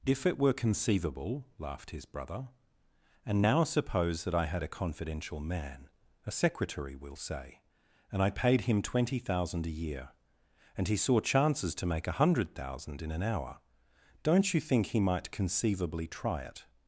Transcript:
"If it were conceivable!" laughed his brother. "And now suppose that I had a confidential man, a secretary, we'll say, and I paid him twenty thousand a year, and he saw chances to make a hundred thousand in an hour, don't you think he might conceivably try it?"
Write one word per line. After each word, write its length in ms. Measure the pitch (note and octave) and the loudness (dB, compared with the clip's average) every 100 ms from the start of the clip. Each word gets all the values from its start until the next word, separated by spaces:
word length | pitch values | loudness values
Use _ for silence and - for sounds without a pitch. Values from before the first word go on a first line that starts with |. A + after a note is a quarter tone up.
"If 200 | - C3+ | 2 2
it 140 | F#3 D3+ | 2 4
were 140 | C#3 | 2
conceivable!" 920 | B2 A2+ G#2 - G2 D#2+ B1+ D#2 C#3+ C3 - | 4 2 2 2 2 2 -2 -4 -6 -8 -10
laughed 320 | D2 C#2 - | -8 -8 -10
his 140 | D2+ | -12
brother. 420 | - C#2 C2 G2+ C3 _ _ _ _ _ _ _ | -10 -10 -8 -8 -10 _ _ _ _ _ _ _
"And 200 | - G2+ | 0 4
now 240 | G#2 C#3+ | 6 4
suppose 580 | D#3 D3+ - G2 E2+ E2 | 4 0 2 2 2 0
that 100 | - | 0
I 120 | E2+ | 0
had 180 | D#2 E2+ | 0 -2
a 140 | D2 - | -4 -4
confidential 640 | F2+ D#2+ D#2+ D#2 - D2+ | -4 -4 -6 -6 -6 -6
man, 480 | D2+ F2 C#2+ C2+ B1+ _ _ _ | -4 -4 -4 -10 -18 _ _ _
a 60 | - | -10
secretary, 640 | - E3 - F#2+ - C#2 | 0 0 0 -4 -4 -8
we'll 220 | C2+ C#2+ C#2 | -10 -12 -12
say, 460 | - C#2+ C2 - _ _ _ _ _ | -8 -8 -8 -18 _ _ _ _ _
and 140 | G2 | 0
I 60 | G2 | 0
paid 320 | G2 B2 B2+ | 2 2 4
him 200 | B2 G#2 | 4 2
twenty 380 | - B2 A#2+ B2+ | 2 0 0 -2
thousand 480 | - F2+ F2 F2 E2 | 0 0 0 -2 -4
a 100 | D#2 | -4
year, 340 | D#2+ C2+ C2 _ _ _ _ _ _ - | -4 -6 -10 _ _ _ _ _ _ -4
and 100 | F#2 | 0
he 80 | |
saw 240 | G#2 - A#2+ | 0 4 2
chances 560 | - C3+ D3+ D3 F2 | 4 2 2 0 -4
to 100 | - | -2
make 220 | F2+ D#2+ F#2 | -2 0 -2
a 100 | - | 2
hundred 380 | D#3 D3 F2+ | 4 4 0
thousand 460 | - C2+ C2 - D2 | -4 -8 -8 -10 -8
in 100 | D#2 | -4
an 120 | D#2+ | -2
hour, 360 | G#2 G2 B1+ - _ _ _ _ _ _ | -2 -2 -6 -12 _ _ _ _ _ _
don't 300 | D3+ F#3 F#3+ | 2 4 4
you 80 | D#3+ | 0
think 260 | - B2+ G2+ | 2 2 2
he 140 | A2+ | 2
might 300 | G2 F2+ - | 2 2 -2
conceivably 760 | - F#2 - A2+ F#2+ E2+ E2 E2 | -2 -2 0 0 0 -2 -2 -6
try 360 | - A#2+ D#2 | -4 -4 -4
it?" 220 | B1+ - - _ | -6 -14 -20 _